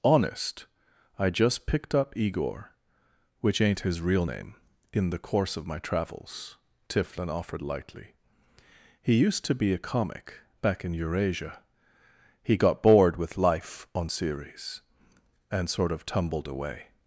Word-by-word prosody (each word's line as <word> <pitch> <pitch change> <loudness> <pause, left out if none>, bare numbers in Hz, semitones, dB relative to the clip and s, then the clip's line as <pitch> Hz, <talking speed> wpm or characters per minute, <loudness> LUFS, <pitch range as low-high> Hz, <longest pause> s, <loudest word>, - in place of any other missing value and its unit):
"Honest - - +3 0.5
I 95 -1 +3
just 115 +7 +2
picked 155 0 -2
up 140 -1 +2
Igor 105 -4 -2 0.7
which 105 - +2
ain't 105 -3 +3
his 85 -3 -2
real 90 +1 +2
name 85 - -7 0.4
in 95 -4 +1
the 85 -1 -4
course 95 +1 -1
of - - -8
my - - -6
travels," - - -6 0.3
Tiflin 90 0 -2
offered 85 0 -6
lightly. 70 -2 -9 0.9
"He 120 - +4
used 195 - +4
to 145 - +2
be 105 -5 +2
a 90 - -2
comic - - -4 0.2
back - - 0
in 90 - -4
Eurasia. 85 +3 -2 0.8
He - - +3
got - - +4
bored 100 -6 +9
with 85 +1 -5
life 90 -3 +1
on 85 -3 -2
Ceres, 75 -5 -5 0.7
and 95 -5 -1
sort 90 -1 +1
of 80 0 -5
tumbled 80 -6 -2
away." 70 +1 -7
90 Hz, 145 wpm, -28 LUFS, 85-105 Hz, 0.9 s, bored